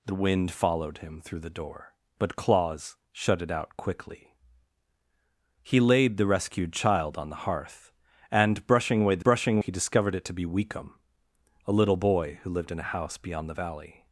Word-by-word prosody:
The 95 - -4
wind 95 -2 +1
followed 80 -2 -1
him 80 0 -14
through 85 +1 -10
the 85 +1 -11
door, - - -12 0.3
but - - -2
Claus 80 -3 +1
shut - - 0
it - - -7
out - - -6
quickly. - - -9 1.3
He 130 - +3
laid 125 -2 +5
the 105 - +3
rescued 95 -3 -1
child 90 -9 +1
on 75 -2 -7
the 75 - -11
hearth, - - -6 0.4
and 105 -1 +3
brushing 120 -2 +4
away 100 -2 +4
the 90 - -10
brushing 120 -1 +4
he 105 - -1
discovered 95 +2 +1
it 90 - -6
to 90 - -8
be 90 0 -5
Weekum, 100 +5 -5 0.7
a 100 - -2
little 105 -2 +4
boy 90 -6 0
who 95 - -9
lived 90 -1 -5
in 85 - -7
a - - -8
house - - -5
beyond 80 -3 -8
the 80 - -9
Valley. 80 -3 -9
95 Hz, 185 wpm, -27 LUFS, 85-105 Hz, 1.3 s, laid